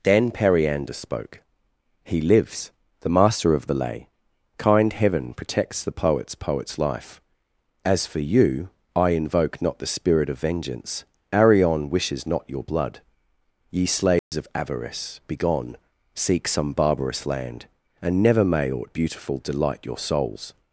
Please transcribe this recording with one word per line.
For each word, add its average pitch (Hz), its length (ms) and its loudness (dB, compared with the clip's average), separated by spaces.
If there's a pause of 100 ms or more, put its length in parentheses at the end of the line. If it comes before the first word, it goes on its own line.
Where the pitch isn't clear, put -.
Then 110 280 4
Periander 78 640 0
spoke. - 460 -10 (600)
"He - 180 -2
lives, - 500 2 (300)
the - 80 -2
master 92 440 4
of 71 140 -2
the - 80 -2
lay! 60 320 -6 (500)
Kind 107 360 4
Heaven 80 420 0
protects - 480 -4
the 82 80 -4
poet's 73 420 0
poet's - 460 -6
life. 71 420 -4 (640)
As 92 220 0
for - 120 -6
you, 78 500 2 (260)
I 90 160 4
invoke 80 500 0
not 80 160 -2
the - 160 -8
spirit 80 340 2
of 67 120 -8
vengeance; 78 680 -6 (260)
Arion 92 600 4
wishes 73 340 -4
not 82 240 -6
your 67 140 -8
blood. 76 380 -6 (680)
Ye 90 160 -2
slaves 87 500 0
of 73 180 -8
avarice, 67 720 -8
begone! 71 500 -4 (380)
Seek - 320 0
some 73 240 -2
barbarous 69 560 0
land, 64 400 -6 (340)
and 90 220 0
never 113 220 4
may 78 260 0
aught 60 220 -6
beautiful 78 460 -4
delight 71 440 -4
your 60 160 -8
souls!" 64 540 -4 (200)